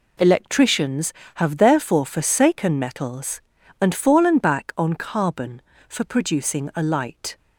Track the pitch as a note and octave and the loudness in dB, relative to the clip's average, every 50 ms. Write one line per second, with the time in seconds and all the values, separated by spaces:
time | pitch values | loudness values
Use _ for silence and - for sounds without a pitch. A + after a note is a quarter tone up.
0 | _ _ _ - F3+ F3+ F#3 - _ _ - - C#4 A3+ - - D#3 C3+ C3+ C#3+ | _ _ _ 2 4 4 4 4 _ _ 2 2 2 2 2 -2 -2 -2 -2 -4
1 | E3 - - - - - _ - E3+ D3 D3+ D3 G3+ A#3 D4 D#4 - - F#3 D3+ | -6 -6 -8 -12 -20 -20 _ -2 -2 -2 2 4 6 6 6 4 2 0 0 0
2 | C3+ - - E3 D3+ - - - C4 D#4+ F4 - - F3+ D3+ C#3 B2+ B2+ - - | 0 -2 -6 -6 -4 -2 0 2 2 2 2 0 -2 -2 -2 -2 -4 -6 -6 -8
3 | C#3+ B2 B2 C3 C#3+ - - - _ _ _ _ _ _ _ _ G3 F#3 F3 - | -10 -8 -8 -10 -10 -12 -12 -12 _ _ _ _ _ _ _ _ 0 0 0 2
4 | - C4+ C#4+ D#4+ E4+ F4 E4+ C#4 - E3 C#3+ C3+ - - - - E3 E3 E3 - | 2 4 4 4 4 4 2 2 2 2 0 0 -4 -10 -4 -4 -2 -2 -2 -6
5 | - - - A3 G3 F3 - - B2 B2 A#2+ B2+ _ _ _ _ _ _ - - | -8 -8 -4 -2 -2 -2 -4 -6 -10 -10 -12 -16 _ _ _ _ _ _ -8 -8
6 | A#3 _ - B3 F#3+ - E3 C#3+ - - - D3 C#3 D3+ _ E3+ D#3 D#3 D#3+ C#3+ | -8 _ -2 -4 -2 0 -4 -2 -2 -4 -6 -6 -6 -6 _ -4 -2 -2 -2 -2
7 | B2+ A#2+ - _ - - - _ _ _ _ | -4 -8 -12 _ -14 -14 -14 _ _ _ _